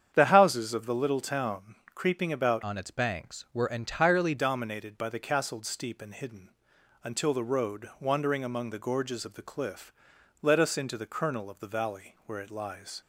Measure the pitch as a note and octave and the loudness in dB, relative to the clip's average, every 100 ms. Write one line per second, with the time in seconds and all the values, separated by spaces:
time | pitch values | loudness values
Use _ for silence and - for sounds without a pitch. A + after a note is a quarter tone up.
0 | _ - C3+ G3 F#3+ A#2+ A2 A#2 A2 C3 | _ 6 10 10 10 6 -2 -4 -2 0
1 | C#3+ C3+ - C#3 B2 G2 G#2 - - - | 0 0 -2 -2 -2 -4 -10 -20 -20 -2
2 | F#3 F3+ F3 C#3+ B2+ A2+ G#2 G2 - - | -2 0 -4 2 2 2 -2 -8 -8 -4
3 | A#2+ F2 - - - A#2+ A#2+ A#2 A2+ - | -2 -4 -10 -18 -10 -4 -2 -4 -8 2
4 | E3 F3+ F3 C3+ C3+ C3 A2+ G#2+ G#2+ G#2+ | 4 4 2 0 0 0 -4 -6 -10 -8
5 | A2+ A#2 - C#3+ C3+ A#2+ A2 - B2+ G#2+ | -6 -6 0 0 0 -8 -8 -8 -8 -10
6 | G#2+ G#2 C3+ G#2 F#2 _ _ _ _ _ | -14 -12 -12 -12 -20 _ _ _ _ _
7 | A#2 A#2 D#3 B2+ A#2 C3+ A2 G#2 A2 - | -10 -2 0 0 0 0 0 -6 -14 -6
8 | C3+ C#3 C#3+ C#3 B2+ B2 A#2+ G#2 B2 C3 | 0 0 0 -2 -2 -4 -6 -6 -2 -2
9 | B2+ A#2 G#2+ - - - B2 F#2 - _ | -2 -6 -8 -12 -12 -6 -6 -6 -20 _
10 | - - _ _ D3 D#3 D#3+ - C3+ A2+ | -20 -20 _ _ 2 4 4 0 -6 -8
11 | G#2+ - D#3+ B2 G2 G2 G#2 A2 A2 G2 | -8 -4 -2 -4 -8 -12 -6 -4 -4 -6
12 | F2+ _ - G#2 G2 G#2 G#2 F#2+ F#2+ - | -16 _ -12 -10 -8 -10 -8 -10 -14 -14